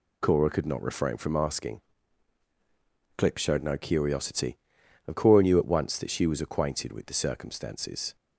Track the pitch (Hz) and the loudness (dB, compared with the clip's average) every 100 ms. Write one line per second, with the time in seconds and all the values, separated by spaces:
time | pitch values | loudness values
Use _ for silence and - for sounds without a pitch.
0 | _ _ - 78 76 95 76 65 - - | _ _ 2 4 4 0 -4 -4 -6 -4
1 | 69 57 - 78 76 - 65 55 _ _ | -4 -4 -4 -2 -2 -4 -8 -12 _ _
2 | _ _ _ _ _ _ _ _ _ _ | _ _ _ _ _ _ _ _ _ _
3 | _ - 98 - - 73 73 71 - 80 | _ 0 0 0 0 0 0 -6 0 0
4 | 73 69 - - 64 - _ _ _ _ | 0 -2 -4 -6 -6 -8 _ _ _ _
5 | - 78 113 107 95 90 64 82 69 - | -12 4 8 8 8 4 4 0 0 -6
6 | - - 85 73 76 - 71 69 64 - | -8 -2 0 0 -4 -2 -2 -4 -8 -12
7 | - - 71 60 - - - - - - | -8 -4 -4 -6 -10 -10 -10 -10 -10 -10
8 | - - _ | -10 -12 _